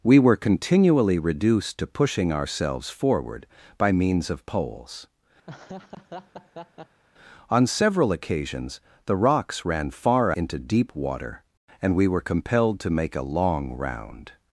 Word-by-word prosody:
We 130 +5 +9
were 125 -4 +7
continually 125 - +3
reduced 85 +5 0
to - - -5
pushing 105 - 0
ourselves 70 -3 -4
forward - - -2 0.3
by 100 0 +3
means 90 -2 +1
of - - -7
poles. - - -7 2.4
On 120 +2 +5
several 190 - +2
occasions 70 -6 -6 0.3
the 100 - 0
rocks 130 0 +1
ran 80 -4 -2
far 120 - +2
into 85 -4 -5
deep 110 - -1
water 70 -2 -7 0.4
and 95 -1 +1
we 95 +2 +3
were 90 -1 -1
compelled 110 +4 0
to - - -4
make 80 -2 -2
a 75 - -4
long 75 -2 -2
round. 65 0 -10
90 Hz, 130 wpm, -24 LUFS, 75-115 Hz, 2.4 s, We